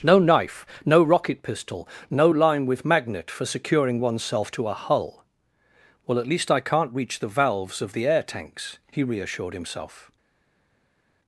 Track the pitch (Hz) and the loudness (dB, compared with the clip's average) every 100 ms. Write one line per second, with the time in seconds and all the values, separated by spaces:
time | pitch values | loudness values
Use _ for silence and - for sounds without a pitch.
0 | 147 196 165 151 95 - - - - 160 | 6 6 8 4 2 -10 -20 -6 4 6
1 | 156 175 - 135 - 107 - 90 85 - | 6 4 2 -6 -6 -8 -8 -10 -12 -18
2 | - 131 165 151 160 147 131 127 147 165 | -4 4 4 6 4 2 -2 -2 2 2
3 | 117 92 - - 131 127 - 156 131 120 | 0 -8 -10 -8 -6 -6 0 2 2 0
4 | 120 113 - 110 101 - 110 92 - 139 | -2 -2 -4 -4 -4 -4 -6 -6 0 0
5 | 80 - _ _ _ _ _ _ _ _ | 0 -12 _ _ _ _ _ _ _ _
6 | - 123 120 170 - 143 - 151 151 123 | -4 -2 -2 -4 0 0 2 -2 0 -4
7 | 123 - 113 110 139 101 95 - 107 117 | -8 -8 -4 0 0 0 -6 -8 -8 -4
8 | 127 156 - 101 78 - - - _ - | 0 0 -2 -12 -14 -14 -14 -16 _ -4
9 | 131 107 90 - 92 92 85 - 80 - | -2 -4 -6 -8 -8 -8 -10 -12 -12 -16
10 | - _ _ _ _ _ _ _ _ _ | -20 _ _ _ _ _ _ _ _ _
11 | _ _ | _ _